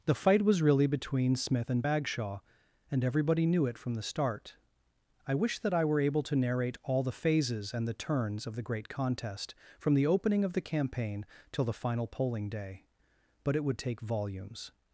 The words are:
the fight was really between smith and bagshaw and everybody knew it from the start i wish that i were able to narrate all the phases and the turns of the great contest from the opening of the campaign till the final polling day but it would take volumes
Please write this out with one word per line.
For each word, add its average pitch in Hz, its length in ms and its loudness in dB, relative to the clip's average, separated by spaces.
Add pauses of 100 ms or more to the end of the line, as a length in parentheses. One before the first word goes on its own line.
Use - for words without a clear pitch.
the 147 100 4
fight 202 260 4
was 196 220 4
really 143 240 6
between 131 480 2
smith 123 360 0
and 120 140 2
bagshaw 123 600 -2 (500)
and 127 120 2
everybody 151 440 2
knew 175 180 4
it 120 140 -4
from 123 160 -4
the 107 80 -4
start - 520 -4 (720)
i 135 80 -2
wish 190 260 0
that - 140 -2
i 165 120 2
were 151 140 2
able 143 240 2
to 151 120 -2
narrate 123 480 0
all 131 200 0
the 127 80 -2
phases 120 640 0
and 117 140 -2
the 117 80 -4
turns 110 500 -2
of 110 100 -6
the 113 80 -6
great 110 260 -6
contest 120 680 -4 (240)
from 147 160 2
the 139 120 4
opening 202 380 2
of 180 80 -4
the 180 80 0
campaign 117 640 -2 (260)
till 135 140 0
the 110 80 -2
final 117 340 -2
polling 117 400 -2
day 98 380 -8 (600)
but 139 100 0
it 151 80 0
would 135 160 -2
take 120 220 -4
volumes 104 720 -6 (220)